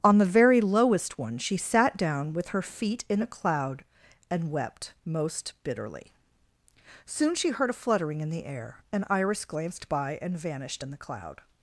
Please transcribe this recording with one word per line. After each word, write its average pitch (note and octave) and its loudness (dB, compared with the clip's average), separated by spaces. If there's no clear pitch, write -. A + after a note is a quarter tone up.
On G#3 10
the G#3 8
very A#3 6
lowest G#3 2
one A#2 -6
she F#3+ -4
sat - 2
down D3+ -2
with E3+ -4
her F#3+ -2
feet - -4
in G#3 0
a A#3 -2
cloud, C#3 -2
and E3+ -2
wept - -6
most D#3+ -4
bitterly. G#2+ -8
Soon D#4 0
she E4+ 0
heard B3+ 0
a B3 -4
fluttering E3 -2
in D#3 -4
the E3 -8
air, B2 -10
and G3+ -2
Iris G3 0
glanced D#3+ -8
by C#3+ -4
and F3 -6
vanished C#3 -8
in C3+ -10
the C#3+ -12
cloud. F2 -12